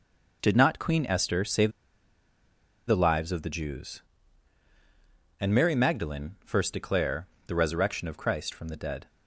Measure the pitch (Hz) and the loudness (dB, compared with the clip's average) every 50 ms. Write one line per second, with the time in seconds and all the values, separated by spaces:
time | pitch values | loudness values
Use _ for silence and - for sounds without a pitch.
0 | _ _ _ _ _ _ _ _ - 104 95 117 135 156 - - - - 160 165 | _ _ _ _ _ _ _ _ 2 4 6 6 4 4 2 -2 -2 0 0 0
1 | 139 - 95 90 - - 90 90 104 - - - 107 107 - _ _ _ _ _ | 0 0 0 -2 0 0 0 -2 0 0 2 2 2 2 2 _ _ _ _ _
2 | _ _ _ _ _ _ _ _ _ _ _ _ _ _ _ _ _ - 110 90 | _ _ _ _ _ _ _ _ _ _ _ _ _ _ _ _ _ 0 2 4
3 | 90 82 78 80 80 85 92 80 78 82 - - 78 73 69 71 71 - - - | 6 4 4 2 0 -2 -6 -4 -4 -6 -6 -6 -6 -6 -8 -10 -12 -14 -18 -18
4 | _ _ _ _ _ _ _ _ _ _ _ _ _ _ _ _ _ _ _ _ | _ _ _ _ _ _ _ _ _ _ _ _ _ _ _ _ _ _ _ _
5 | _ _ _ _ _ _ _ _ 101 98 104 120 156 175 156 123 123 151 170 110 | _ _ _ _ _ _ _ _ 0 2 4 4 4 2 2 2 2 0 0 -2
6 | 85 76 73 71 71 78 98 _ _ - - 101 92 - - 95 - - 98 90 | -4 -6 -6 -6 -8 -10 -12 _ _ -2 0 0 0 0 -4 -8 -4 0 0 0
7 | 80 69 67 78 92 _ _ _ _ - 90 85 82 76 80 82 92 104 - - | 2 0 -2 -4 -8 _ _ _ _ -4 0 0 2 2 2 0 0 0 -2 -6
8 | - 82 78 - - 120 95 78 - - - - 85 80 80 76 - 76 69 67 | -8 -8 -10 -6 -4 -4 -4 -4 -6 -12 -12 -10 -10 -10 -10 -8 -6 -6 -6 -8
9 | - _ _ _ _ | -10 _ _ _ _